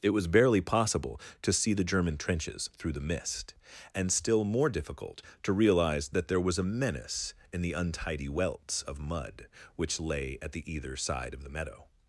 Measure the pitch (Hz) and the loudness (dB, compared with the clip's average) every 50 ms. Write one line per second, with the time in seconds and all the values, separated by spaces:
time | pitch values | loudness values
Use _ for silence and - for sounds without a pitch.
0 | - 104 101 107 90 85 85 113 123 131 113 95 90 - 110 113 113 110 - 80 | 4 4 4 4 2 6 6 6 8 8 6 4 4 2 2 2 2 2 0 -2
1 | 69 - - - - - - _ - 104 95 - - 110 104 101 92 87 98 95 | -2 -4 -8 -10 -14 -18 -18 _ 0 0 2 2 2 2 2 2 2 2 2 2
2 | 87 85 78 76 - - 90 80 - - - - - - _ - - 82 76 73 | 2 2 0 -2 -2 -2 -2 -2 -2 -6 -6 -8 -8 -10 _ -6 -4 -4 -4 -2
3 | 71 78 85 - - - - - - - - - _ - - - - - - 98 | -2 -4 -4 -4 -4 -6 -8 -8 -10 -12 -18 -20 _ -20 -20 -20 -20 -8 -4 -2
4 | 92 92 - - - 117 113 110 107 101 107 123 147 151 101 85 76 - 67 - | 0 0 0 0 2 4 4 4 4 2 2 2 2 2 0 -2 -4 -6 -10 -10
5 | - 50 - - - - - _ - - 98 98 110 104 92 85 85 80 76 73 | -10 -12 -12 -14 -20 -20 -20 _ 0 0 4 6 8 8 8 8 6 4 2 0
6 | 73 - - 92 85 - 95 90 90 92 87 98 92 92 107 120 135 127 73 62 | -2 0 -2 -2 0 2 2 2 4 2 2 2 0 0 0 0 0 -2 -2 -4
7 | 55 - - - - - - - - _ - 87 87 85 73 80 90 85 78 - | -8 -8 -8 -6 -6 -8 -10 -16 -18 _ -6 -4 -2 -2 -2 0 -2 -2 -2 -4
8 | - 82 80 73 71 69 71 82 92 80 65 - _ - - - - - 71 71 | -4 -4 -4 -4 -4 -4 -2 0 0 0 -2 -6 _ -6 -6 -6 -6 -8 -8 -8
9 | 73 73 85 80 60 50 - - - - _ - - - _ - 82 78 - - | -6 -4 -4 -4 -6 -8 -12 -16 -20 -20 _ -20 -20 -16 _ -4 -4 -2 -2 -4
10 | 80 80 76 71 69 65 67 - - 80 - 80 - - 80 76 65 64 65 - | -2 -2 -2 -2 -4 -6 -8 -8 -10 -10 -10 -10 -8 -6 -8 -8 -6 -8 -8 -6
11 | - - 73 64 62 62 60 67 69 69 71 78 80 - - - - _ _ _ | -4 -4 -4 -4 -6 -8 -10 -12 -12 -10 -8 -8 -8 -8 -10 -18 -20 _ _ _
12 | _ | _